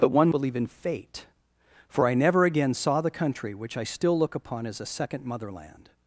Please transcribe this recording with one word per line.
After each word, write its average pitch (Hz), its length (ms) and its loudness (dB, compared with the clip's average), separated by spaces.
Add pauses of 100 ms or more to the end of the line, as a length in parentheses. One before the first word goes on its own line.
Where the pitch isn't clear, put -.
But 131 80 4
one 147 200 6
believe 139 260 0
in 120 100 0
fate, - 600 -8 (600)
for 131 200 2
I 123 80 2
never 175 280 4
again 151 300 2
saw 147 260 0
the 160 120 -2
country 127 420 -4
which 110 220 -10
I 113 80 -6
still 170 340 0
look 156 160 0
upon 117 320 -8
as 104 140 -8
a 104 60 -10
second 143 380 -8
motherland. 101 640 -12 (160)